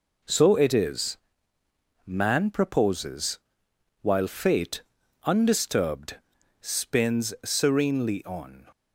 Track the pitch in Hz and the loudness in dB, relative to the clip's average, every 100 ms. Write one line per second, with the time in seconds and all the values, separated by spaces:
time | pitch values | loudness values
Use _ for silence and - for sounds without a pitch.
0 | _ _ - - 165 214 139 123 80 62 | _ _ -8 4 4 6 4 2 0 -4
1 | - - _ _ _ _ _ _ _ _ | -10 -10 _ _ _ _ _ _ _ _
2 | - 95 101 131 208 - 190 151 104 92 | -8 -2 0 2 0 -2 0 2 2 0
3 | 73 67 - - _ _ _ _ _ _ | -8 -6 -8 -8 _ _ _ _ _ _
4 | 104 95 95 - 196 110 85 - _ _ | 0 0 0 -2 0 0 -2 -10 _ _
5 | _ _ - 208 226 220 - 113 82 71 | _ _ 0 2 2 0 0 0 0 -4
6 | 73 - _ _ _ _ - - - 123 | -10 -18 _ _ _ _ -8 -6 -2 0
7 | 117 117 113 101 - - 147 139 143 135 | 2 0 -4 -8 -6 0 2 2 0 0
8 | 117 98 - 87 67 65 67 _ _ | -2 -4 -8 -12 -12 -20 -20 _ _